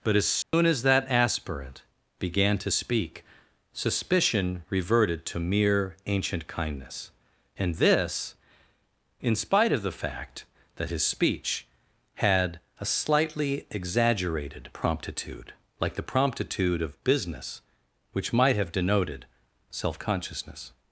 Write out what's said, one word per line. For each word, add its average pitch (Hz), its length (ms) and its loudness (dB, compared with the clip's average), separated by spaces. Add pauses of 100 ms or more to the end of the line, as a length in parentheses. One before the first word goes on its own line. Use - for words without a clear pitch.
But 107 120 2
as 101 120 4
soon - 380 0
as 143 180 2
that 135 260 4
aspirant 87 720 0 (360)
began 98 400 2
to 98 120 -4
speak - 560 -4 (480)
suspicion 98 960 0
reverted 92 560 2
to - 140 -4
mere 101 560 2 (120)
ancient 95 400 -2
kindness, 76 640 -6 (460)
and 90 180 0
this 107 600 0 (840)
in 117 160 2
spite 202 380 2
of 113 100 0
the 95 80 0
fact 69 540 -8 (320)
that 80 120 -4
his 80 160 -2
speech - 600 -2 (480)
had 92 460 2 (180)
a 98 60 -8
slightly 151 880 0
exaggerated 90 1040 0
promptitude, 73 800 -4 (260)
like 85 160 0
the 98 80 -4
promptitude 95 800 0
of 76 220 -6
business, 87 580 -2 (500)
which 101 220 -2
might 123 220 6
have 92 160 0
denoted 90 540 2 (460)
self - 260 -2
consciousness. - 720 -6 (200)